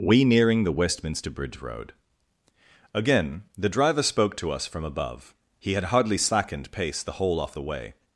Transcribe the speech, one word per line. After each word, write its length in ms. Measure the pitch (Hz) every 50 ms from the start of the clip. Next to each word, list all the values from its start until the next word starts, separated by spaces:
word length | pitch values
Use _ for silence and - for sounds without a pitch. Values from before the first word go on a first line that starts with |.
| 90
We 220 | 85 110 127 139
nearing 380 | 127 117 117 117 113 113 113 107
the 80 | 87
Westminster 580 | 71 76 87 85 - - - 80 76 - - 78
Bridge 320 | 64 - 69 65 - -
Road. 320 | 67 60 57 57 57 - - _ _ _ _ _ _ _ _ _ _ _ _ _ _ _ _ _ _ _
Again 520 | - 104 110 135 139 110 80 69 69 90 - _ _
the 140 | - 92 104
driver 320 | 87 123 139 156 156 147
spoke 340 | 139 - - - 107 101 -
to 120 | - - 80
us 160 | 71 67 -
from 180 | - - 85 80
above; 520 | 78 69 76 71 62 60 65 - - _ _ _ _ _ _
he 140 | - 104 95
had 120 | 101 90
hardly 320 | 87 120 127 123 110 104
slackened 560 | 90 - - 110 104 98 - 82 71 67 -
pace 320 | - 98 90 76 73 - -
the 80 | -
whole 260 | - - 95 92 85
off 200 | 80 71 - -
the 80 | 76 69
way. 320 | 73 73 65 58 53 - _ _ _ _